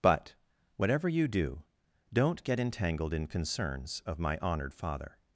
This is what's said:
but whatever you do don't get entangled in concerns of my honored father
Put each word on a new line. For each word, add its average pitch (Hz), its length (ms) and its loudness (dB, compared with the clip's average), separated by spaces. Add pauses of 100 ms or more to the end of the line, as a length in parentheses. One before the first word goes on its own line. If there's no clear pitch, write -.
but 85 320 4 (440)
whatever 135 300 2
you 160 200 2
do 78 360 0 (480)
don't 139 320 2
get 123 160 0
entangled 82 540 0
in 78 140 0
concerns 76 760 -4
of 78 140 -6
my 78 220 0
honored 76 320 -2
father - 440 -8 (180)